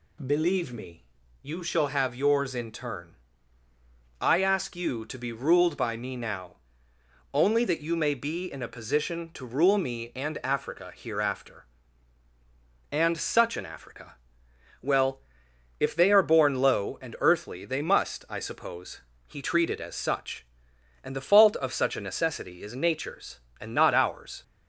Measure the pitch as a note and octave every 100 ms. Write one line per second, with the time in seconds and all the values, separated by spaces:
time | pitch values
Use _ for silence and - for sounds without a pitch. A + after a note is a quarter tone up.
0 | _ - C3 D3+ E3 F#3+ D3 A#2+ F#2 E2
1 | _ _ _ - C3+ E3+ E3+ E3+ C#3+ C#3
2 | C3 A#2+ C#3+ C#3+ C3+ B2 A#2 - B2 F#2+
3 | E2+ - _ _ _ _ _ _ _ -
4 | _ _ C3 F3 F#3+ F#3+ - F3 F3 A#2+
5 | A2 B2+ A#2+ A2+ C#3 F3 F3 C#3+ A#2+ A2+
6 | B2+ B2+ A#2 F#2+ F2+ - _ _ _ _
7 | _ _ _ C#3+ F#3+ A3+ A#3 D#3 D3 E3+
8 | D3+ C3+ C#3+ E3 F#3 C3+ A#2 B2 A2 D3
9 | D3 E3+ E3 - B2 B2+ F3+ G#3 C#3+ A#2
10 | A#2 B2+ C#3+ D3+ C3 C#3 - F2+ F2+ -
11 | A#2+ G#2 G#2 G2 - E2+ - _ _ _
12 | _ _ _ _ _ _ _ _ _ D3
13 | E3 E3 - - A3+ A#2 F2 D#2+ - -
14 | - - _ _ _ _ _ - C3 C3+
15 | C3+ C3+ _ _ _ _ _ _ D3+ D#3
16 | F#3+ G3+ D3+ D#3+ D3 C3 C3+ A2 G2+ C3+
17 | B2 - C#3+ E3 - F2+ A2 C3+ D#3+ F#3
18 | - - - G#2 - - G2+ F2 F2+ -
19 | _ _ _ D3 - E3+ D#3 F2+ F2 -
20 | - C3 - - _ _ _ _ _ _
21 | C3+ C3+ - G3+ A3 G#3+ B2+ - B2 A2+
22 | G2 - E3 - F#2 F2+ G#2 B2 E3+ D#3+
23 | - - - - _ _ A2 B2+ D#3 B2
24 | A2+ - - - - _